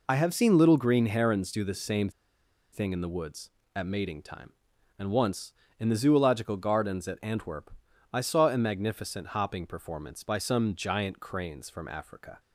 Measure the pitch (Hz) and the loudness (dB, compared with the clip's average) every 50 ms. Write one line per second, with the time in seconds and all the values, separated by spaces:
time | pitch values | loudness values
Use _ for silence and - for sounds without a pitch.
0 | _ - 131 139 160 175 - - 233 226 196 156 160 165 160 143 120 120 123 123 | _ 0 0 2 2 0 2 2 4 6 8 8 8 8 8 6 6 4 4 4
1 | 117 107 104 117 117 117 110 98 92 - - 107 101 95 95 - - - 107 104 | 4 4 2 2 2 4 2 2 0 -2 -4 -4 -4 -2 -4 -6 -4 -2 0 0
2 | 101 95 - _ _ _ _ _ _ _ _ _ _ _ _ - 107 98 92 90 | 0 -2 -4 _ _ _ _ _ _ _ _ _ _ _ _ -4 -4 -2 -2 -2
3 | 87 87 85 90 80 76 - - - - _ _ _ _ _ 98 92 90 98 101 | -4 -4 -4 -6 -8 -8 -10 -14 -18 -18 _ _ _ _ _ -8 -6 -4 -4 -4
4 | 98 87 78 76 - - - - 64 - _ _ _ _ _ _ _ _ _ - | -4 -4 -8 -12 -14 -16 -16 -16 -18 -20 _ _ _ _ _ _ _ _ _ -8
5 | 98 98 101 127 123 101 92 - - - _ _ _ _ _ _ 110 113 113 104 | -6 0 0 2 2 2 -2 -4 -10 -16 _ _ _ _ _ _ -2 0 0 2
6 | 123 147 151 143 139 131 123 113 113 - 104 95 90 104 107 110 107 101 95 92 | 4 4 6 6 6 4 4 2 -2 -6 -6 -4 0 0 2 2 0 0 -4 -4
7 | 87 95 90 - - 107 113 110 - 92 78 73 - - - - _ _ _ _ | -6 -8 -10 -8 -6 -6 -6 -6 -6 -8 -10 -10 -12 -14 -20 -20 _ _ _ _
8 | _ _ - 123 127 - - 165 156 147 120 120 117 110 104 95 101 110 107 - | _ _ -6 -4 -4 0 2 4 4 4 4 2 0 0 0 0 -2 -4 -4 -4
9 | 92 - - 101 82 - - 107 101 101 - 95 85 - - 82 - - 82 76 | -10 -10 -10 -10 -12 -6 -2 -2 -2 -2 -4 -8 -8 -8 -12 -12 -10 -8 -8 -8
10 | 73 65 78 - - - 107 101 - - 127 120 117 107 95 - - 98 92 104 | -10 -12 -14 -14 -6 -4 -4 -4 0 0 2 2 2 0 -2 -4 -4 -2 -2 -2
11 | 101 95 - _ - - - 92 90 85 73 69 - - - - 80 - - 78 | -2 -4 -6 _ -12 -8 -6 -6 -6 -6 -8 -12 -14 -14 -12 -12 -12 -10 -10 -10
12 | - - - - - - - - _ _ | -12 -12 -20 -20 -18 -20 -20 -20 _ _